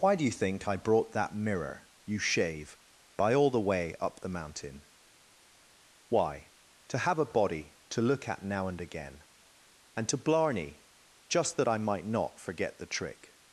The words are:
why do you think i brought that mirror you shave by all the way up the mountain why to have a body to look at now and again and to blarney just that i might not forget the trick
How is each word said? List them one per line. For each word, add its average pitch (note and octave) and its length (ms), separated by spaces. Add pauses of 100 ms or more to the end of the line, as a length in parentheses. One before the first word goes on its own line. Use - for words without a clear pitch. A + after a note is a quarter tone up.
why G3 140
do E3 80
you B2 80
think F#2+ 360
i G2+ 100
brought A2 340
that G#2 240
mirror F#2 560 (140)
you G#2 120
shave E2 580 (420)
by G#2+ 180
all C#3+ 160
the B2 100
way F2+ 380
up - 220
the F#2+ 80
mountain D2 560 (1200)
why D#2 440 (340)
to - 100
have D#3+ 220
a D3+ 60
body F2+ 520 (120)
to - 120
look B2+ 260
at A2 160
now G2 240
and F2 140
again D2+ 400 (720)
and A2+ 140
to D3 80
blarney C3 680 (440)
just - 300
that C3 100
i A2 120
might G2+ 260
not G#2+ 340
forget F2+ 400
the - 80
trick - 480 (180)